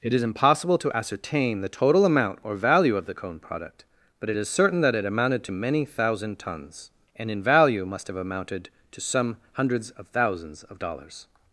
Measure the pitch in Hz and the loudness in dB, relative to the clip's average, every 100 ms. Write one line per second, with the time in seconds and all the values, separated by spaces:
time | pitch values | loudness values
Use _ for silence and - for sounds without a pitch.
0 | 117 123 117 107 139 151 175 175 151 117 | 2 0 0 4 4 4 2 0 2 -4
1 | 107 101 - 147 127 104 95 - 131 175 | -6 -10 -4 -2 -2 -2 -6 2 4 6
2 | 196 147 104 - 107 101 113 170 156 101 | 6 4 2 -4 -10 0 4 6 4 2
3 | 87 90 92 80 - 85 82 _ _ _ | -4 -10 -10 -12 -10 -10 -10 _ _ _
4 | _ _ 107 107 104 - 196 175 147 113 | _ _ -4 -2 -2 2 2 4 2 2
5 | 98 107 127 127 - 92 120 151 143 - | -2 0 0 0 -4 -6 -2 -2 -2 -2
6 | 113 107 107 98 - 82 71 - - _ | -2 -2 -6 -8 -10 -10 -12 -18 -20 _
7 | _ - 110 104 101 151 151 107 92 95 | _ -10 -6 -2 4 6 6 4 -4 -8
8 | - 92 92 95 92 95 87 _ _ - | -8 -6 -6 -6 -6 -8 -10 _ _ -12
9 | - 131 120 113 _ - 135 120 107 - | -2 -2 -2 -6 _ -2 0 0 -4 -16
10 | 98 123 117 90 82 76 - 95 90 73 | -6 0 0 0 -10 -16 -18 -8 -8 -8
11 | 71 - - _ _ | -14 -20 -20 _ _